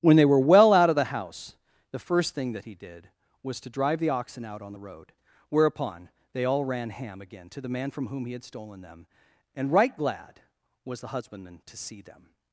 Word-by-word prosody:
When 160 -2 +7
they 155 -2 +8
were 140 -1 +5
well 195 +10 +8
out 175 -2 +6
of 160 - +1
the 145 -2 +1
house, - - -10 0.4
the - - -9
first 175 -1 -1
thing 130 -4 -6
that 100 -2 -12
he 110 - -14
did 85 -2 -20 0.3
was 130 -3 -9
to 130 - -14
drive 140 +5 -2
the 160 -1 -1
oxen 125 -2 -6
out 105 -2 -13
on 100 0 -15
the 100 - -15
road, 100 -2 -18 0.4
whereupon 140 - -1 0.2
they 125 -1 -4
all 135 +3 0
ran 125 -3 -6
ham 100 -3 -13
again 95 -2 -19
to 140 - -14
the 130 - -10
man 130 +2 -6
from 140 -2 -8
whom 135 -2 -9
he 120 - -10
had 125 0 -12
stolen 105 -3 -16
them, 85 -2 -21 0.5
and 135 +3 -5
right 220 +8 +4
glad 145 -4 -7 0.4
was 125 -1 -10
the - - -13
husbandman 100 -9 -12
to - - -21
see - - -12
them. - - -26
125 Hz, 225 wpm, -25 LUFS, 105-145 Hz, 0.5 s, they